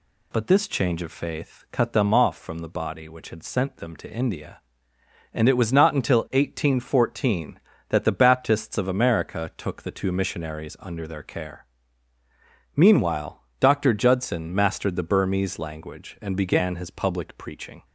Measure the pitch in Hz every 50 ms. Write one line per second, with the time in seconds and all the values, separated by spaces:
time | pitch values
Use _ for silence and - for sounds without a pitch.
0 | _ _ _ _ _ _ - 113 107 - 185 202 - - - - 95 90 85 82
1 | 87 80 - - - 85 80 78 73 _ - - _ _ - - 120 - - 110
2 | 104 101 107 123 123 95 82 - - - 82 85 82 80 - 87 82 78 78 80
3 | 78 78 80 82 - - - 82 - - - 123 135 139 _ - 98 82 82 -
4 | - - 85 113 131 123 92 76 76 85 95 - _ _ _ _ _ _ _ _
5 | _ _ _ _ _ _ - 120 113 123 131 123 120 110 127 139 151 160 143 143
6 | - - 135 117 - - - 135 143 - _ - - 143 135 127 - - - 131
7 | 120 - _ - - 127 104 87 80 76 - - _ _ _ _ _ _ - 101
8 | - - 101 - 127 123 127 127 - - 110 104 - - - 113 92 92 92 98
9 | 117 127 113 92 85 - - 85 82 80 _ - - 95 - - - 90 - -
10 | - 95 90 92 95 - - 90 82 80 78 76 78 76 - - - 95 87 82
11 | 80 78 80 76 73 - - 85 78 78 - - - _ _ _ _ _ _ _
12 | _ _ _ _ _ _ _ _ _ _ _ _ _ _ _ - 165 208 208 143
13 | 92 85 80 76 76 - - _ _ _ _ _ 120 135 143 - - 135 110 98
14 | - 123 131 127 - - - 82 82 82 90 98 101 98 - - - 101 90 90
15 | 85 - 101 95 95 92 95 95 98 92 - - 80 78 78 78 - - 76 80
16 | - - - _ - 101 95 92 98 92 - 160 92 92 90 85 87 - _ -
17 | - 95 87 90 82 - - - - - 76 - - - - 71 _ _